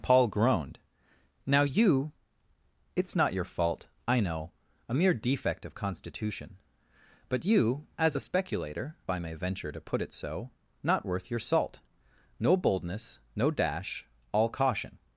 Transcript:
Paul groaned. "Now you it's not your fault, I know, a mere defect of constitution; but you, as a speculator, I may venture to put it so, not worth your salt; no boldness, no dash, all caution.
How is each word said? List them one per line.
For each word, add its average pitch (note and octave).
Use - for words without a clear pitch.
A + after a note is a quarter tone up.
Paul B2+
groaned. G#2
"Now C#3
you D3
it's F3+
not D#3
your F2+
fault, -
I B2
know, E2
a A#2
mere F3
defect A#2+
of D#2+
constitution; F#2+
but C3
you, D3
as D#3+
a -
speculator, G#2
I F2+
may E2
venture F2
to D2+
put A#2+
it -
so, E2
not E3
worth F2+
your A#2
salt; -
no C#3
boldness, F#2+
no B2
dash, E2
all A2+
caution. -